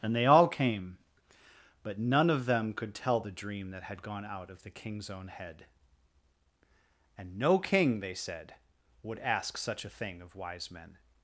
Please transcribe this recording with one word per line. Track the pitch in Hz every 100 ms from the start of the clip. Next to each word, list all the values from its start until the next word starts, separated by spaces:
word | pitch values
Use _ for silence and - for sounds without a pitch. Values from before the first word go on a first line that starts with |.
And | 110
they | 117
all | 123 156 170
came, | - 131 107 92 92 _ _ _ - - - - _
but | 107 101
none | 120 139 170
of | 147
them | 123 117 110
could | 104 110
tell | 101 131 117
the | 101
dream | 90 101 101 95
that | 92
had | - 95
gone | 107 101
out | 104 101 90
of | 92
the | 101
king's | - 110 104 98
own | 95 92
head. | - 87 80 - _ _ _ _ _ _ _ _ _ _ _ _ _ _ -
And | 92 92
no | 143 185
king, | - 196 151 110
they | 95
said, | 92 - 82 82 - _ _ _ _
would | 110 113
ask | 127 107 - -
such | - 107
a | 104
thing | - 104 87
of | 87 95
wise | 90 87 -
men. | 85 82 95 _ _